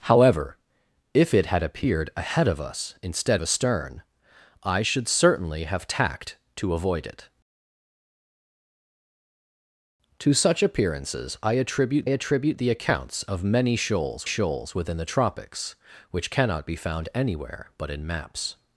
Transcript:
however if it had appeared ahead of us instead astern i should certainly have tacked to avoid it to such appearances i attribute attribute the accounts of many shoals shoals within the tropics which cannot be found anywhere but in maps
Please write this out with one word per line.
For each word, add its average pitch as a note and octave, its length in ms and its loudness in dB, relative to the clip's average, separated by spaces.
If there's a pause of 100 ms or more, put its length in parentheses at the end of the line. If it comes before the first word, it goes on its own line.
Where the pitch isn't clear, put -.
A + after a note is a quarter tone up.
however A#2+ 560 4 (560)
if E3 200 4
it G2 140 4
had F2+ 140 0
appeared D#2+ 540 -2
ahead C3+ 320 0
of D#2 140 0
us - 400 -10
instead F2+ 400 0
astern D#2+ 600 -2 (640)
i F#2+ 180 2
should A2+ 260 -2
certainly E2 560 2
have E2+ 220 -4
tacked - 520 -4 (180)
to F#2 180 0
avoid E2+ 320 0
it - 220 -14 (3000)
to C#3+ 140 6
such E3 280 4
appearances D2+ 800 -2
i A2 120 2
attribute C3 540 0
attribute C#3 520 0
the B2 120 0
accounts - 520 -2
of F#2 220 -4
many A#2+ 320 2
shoals D#2+ 520 -2
shoals D2 520 -2
within E2+ 220 -2
the E2 80 -4
tropics - 680 -2 (360)
which - 200 -4
cannot G2+ 340 0
be E2 100 -4
found E2 400 -4
anywhere F#2 640 -4
but D2+ 120 -6
in D2 160 -6
maps - 520 -6 (200)